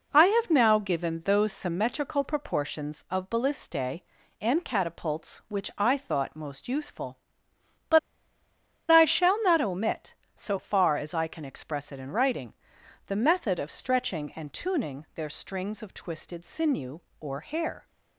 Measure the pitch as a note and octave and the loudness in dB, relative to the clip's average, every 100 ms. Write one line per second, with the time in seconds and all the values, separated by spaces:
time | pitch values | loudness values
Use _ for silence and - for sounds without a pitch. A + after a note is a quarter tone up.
0 | _ C#4+ F#4 A4+ A#4 D4 A3+ G#3+ G3 E3+ | _ 6 6 4 4 4 6 4 2 0
1 | E3+ E3 F#3 G3+ G#3+ - F3+ E3+ A#3 - | 0 -2 2 2 2 -2 -4 0 0 -2
2 | C#4 C#4+ C#4 C#4 - D#3+ C#3+ - D3 D3+ | -2 -2 -2 -4 -2 -4 -2 -6 -6 -8
3 | _ F#3+ F#3 A#3 C4 C#4+ - D3 B2+ D#3 | _ -4 -2 0 0 -2 -6 -4 -4 -6
4 | _ _ _ _ A3 D4+ - A3+ E3 - | _ _ _ _ 0 0 0 -2 -2 -4
5 | E3 D#3 - - _ G3+ G3 - G#3+ C4+ | -4 -4 -6 -20 _ -6 -6 0 0 0
6 | - C#3+ C3+ - D3 C#3 - C#4 D4 - | 0 0 0 -4 -10 -8 -4 -4 -4 -8
7 | C3 - _ _ _ _ _ _ _ D#4+ | -8 -8 _ _ _ _ _ _ _ 2
8 | _ _ _ _ _ _ _ _ - E4 | _ _ _ _ _ _ _ _ 4 6
9 | D#4+ - F4+ G#4+ G#4+ E4 A3 F3+ G#3+ - | 6 4 2 4 2 2 2 0 -2 -2
10 | - - _ - - G3 - G3+ F3 D3 | -8 -20 _ -14 -4 -4 0 2 4 2
11 | D3+ E3+ D#3+ - C#3+ - - D3 - C3+ | -2 -4 -4 -6 -10 -10 -6 -6 -6 -10
12 | C3 F#3+ C4+ F3+ A#2+ _ _ _ - - | -4 0 0 0 -8 _ _ _ -20 -20
13 | - G3 B3+ F4+ - F3 D3+ - - B3+ | -4 2 2 2 0 -2 -2 -6 0 0
14 | - D#3+ D3 - D3+ - F#4 F4+ D#3+ C3+ | 0 -4 -6 -8 -10 -6 -2 -2 -2 -6
15 | D#3 - D3+ - - F#3+ F#3+ G#3 G3+ - | -10 -8 -6 -6 -6 -4 -4 -6 -10 -10
16 | - D#3 - F3 - - D#4+ A3 B2+ D#3 | -8 -8 -8 -12 -10 -2 0 0 -4 -10
17 | _ _ D3+ C3+ - D#4+ E4 - _ _ | _ _ -6 -6 -4 -4 -4 -6 _ _
18 | _ | _